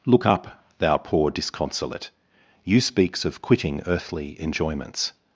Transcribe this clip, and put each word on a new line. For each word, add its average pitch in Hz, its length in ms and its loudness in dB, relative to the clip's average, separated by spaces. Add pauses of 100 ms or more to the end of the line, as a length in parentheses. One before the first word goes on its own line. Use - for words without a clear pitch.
Look 120 200 6
up, - 400 0 (140)
thou 78 180 4
poor 76 320 0
disconsolate; - 800 -6 (540)
you 113 180 4
speaks - 420 0
of - 160 -4
quitting 82 460 0
earthly 78 560 -6
enjoyments. 78 720 -4 (220)